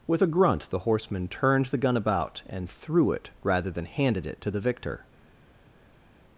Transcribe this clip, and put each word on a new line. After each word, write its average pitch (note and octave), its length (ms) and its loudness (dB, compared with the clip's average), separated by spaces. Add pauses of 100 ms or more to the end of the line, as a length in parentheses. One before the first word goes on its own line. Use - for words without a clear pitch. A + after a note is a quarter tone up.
With E3 160 2
a F3+ 40 4
grunt D#3+ 440 2
the F#2 80 -2
horseman G#2 480 -2
turned C3+ 400 2
the C3+ 100 -2
gun B2+ 180 2
about G2+ 520 -2
and F#2 200 -6
threw D3+ 440 0
it - 180 -4 (140)
rather F#2 260 0
than E2+ 160 -6
handed A2 400 0
it - 160 -8
to - 80 -2
the G2+ 120 -2
victor. A#2 440 -4 (1300)